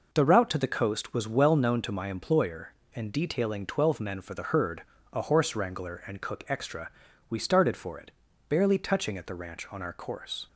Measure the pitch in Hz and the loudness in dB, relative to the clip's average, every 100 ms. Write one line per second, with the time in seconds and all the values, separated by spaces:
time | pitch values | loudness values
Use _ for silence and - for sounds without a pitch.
0 | _ - 139 196 240 151 131 - 113 107 | _ 2 8 6 6 0 0 2 2 0
1 | - 123 107 113 147 160 120 120 110 101 | -2 -4 0 4 6 6 4 2 -2 -4
2 | 98 95 - 160 98 82 - _ _ - | -4 -6 0 2 2 -4 -14 _ _ -8
3 | 107 139 170 - 113 104 98 - 156 143 | -6 -4 -4 -2 -2 -2 -4 2 2 2
4 | 104 95 - - 87 160 95 82 - _ | -4 -6 -8 -8 0 2 2 -4 -14 _
5 | _ 120 - 156 156 110 92 92 90 87 | _ -6 2 2 2 -2 -4 -4 -8 -10
6 | - 98 - 104 - 135 - 82 82 - | -10 -10 -8 -8 -6 -6 -6 -10 -10 -16
7 | - _ _ 110 - 185 151 104 90 76 | -20 _ _ -6 4 4 4 0 -8 -10
8 | - _ _ _ _ 156 196 196 - 196 | -16 _ _ _ _ 2 4 2 2 -2
9 | - 95 87 87 85 82 - 101 87 - | -2 -6 -8 -10 -8 -10 -12 -8 -8 -8
10 | - 107 - - - | -10 -10 -8 -10 -10